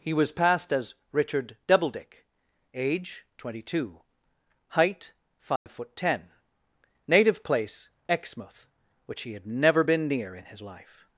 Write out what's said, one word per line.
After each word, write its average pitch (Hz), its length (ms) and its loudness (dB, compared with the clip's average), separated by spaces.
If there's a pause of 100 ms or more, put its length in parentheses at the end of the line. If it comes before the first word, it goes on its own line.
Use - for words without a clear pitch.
He 160 120 -4
was 151 180 4
passed 175 420 2
as 127 220 -2 (160)
Richard 139 460 -2 (100)
Doubledick; 170 580 0 (480)
age, 143 540 -4 (100)
twenty 113 240 -10
two; 110 400 -4 (680)
height, 180 440 0 (240)
five - 320 -6
foot - 260 -12
ten; 120 340 -2 (800)
native 202 360 4
place, - 480 -2 (180)
Exmouth, - 580 -4 (380)
which - 160 -10
he 117 120 -10
had 98 120 -14
never 151 380 4
been 160 260 2
near 113 300 -4
in 90 80 -18
his 104 160 -16
life. 98 440 -18 (120)